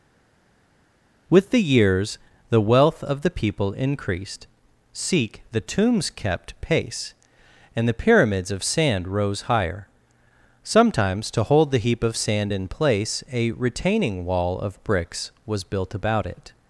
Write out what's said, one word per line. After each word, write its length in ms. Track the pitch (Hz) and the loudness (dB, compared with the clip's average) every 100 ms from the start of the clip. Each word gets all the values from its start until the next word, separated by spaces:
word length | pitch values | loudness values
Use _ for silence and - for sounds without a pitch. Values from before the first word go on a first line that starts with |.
| _ _ _ _ _ _ _ _ _ _ _ _ _ | _ _ _ _ _ _ _ _ _ _ _ _ _
With 220 | 175 - | 4 4
the 100 | 254 | 0
years 580 | 170 127 101 92 104 - - _ _ | 4 6 6 4 -2 -8 -18 _ _
the 120 | 113 | 0
wealth 420 | 104 123 151 - | 4 6 4 2
of 180 | 143 139 | -8 -4
the 100 | 175 | -4
people 420 | - 107 - 101 | -2 -4 -2 -6
increased; 760 | - 131 143 - 90 98 - - _ _ _ _ | -2 -4 -4 -4 -6 -8 -16 -20 _ _ _ _
seek 500 | - - 175 110 - - | -12 -2 0 -2 -6 -6
the 100 | 113 | -6
tombs 480 | - - 226 226 - | -4 0 2 2 -2
kept 500 | - 101 87 - - | -6 -4 -4 -8 -16
pace, 520 | - 156 - - - _ _ _ _ _ _ | -2 -2 -2 -10 -14 _ _ _ _ _ _
and 120 | - 117 | -2 -2
the 60 | |
pyramids 560 | 113 220 226 123 95 90 | 0 4 4 4 0 -4
of 120 | 95 | -6
sand 440 | - - 151 98 90 | -4 0 0 0 -2
rose 340 | 101 101 101 | -2 -2 -4
higher. 480 | - 117 85 98 98 _ _ _ _ _ _ _ | -2 0 0 -6 -14 _ _ _ _ _ _ _
Sometimes, 680 | - 214 233 - 95 95 - | 2 4 4 2 0 -2 -4
to 120 | - | -4
hold 280 | 107 147 151 | 2 2 4
the 60 | 131 | 0
heap 260 | 120 117 | 0 0
of 140 | 113 - | -2 -2
sand 360 | - 104 104 | -2 -2 0
in 160 | 101 92 | -2 -6
place, 560 | - 156 104 107 - - | -2 0 0 -2 -6 -6
a 200 | 123 117 | -2 -2
retaining 760 | - 123 - 180 220 151 92 90 | -2 -4 -2 -2 0 -2 -4 -2
wall 320 | 90 87 92 | -2 0 -4
of 220 | 101 - | -6 -8
bricks 480 | - 95 85 - - _ - | -2 -2 -2 -10 -12 _ -8
was 180 | 107 | -6
built 300 | - 98 92 | -4 -6 -6
about 320 | 98 107 110 87 | -6 -2 -2 -4
it. 260 | - - _ | -12 -20 _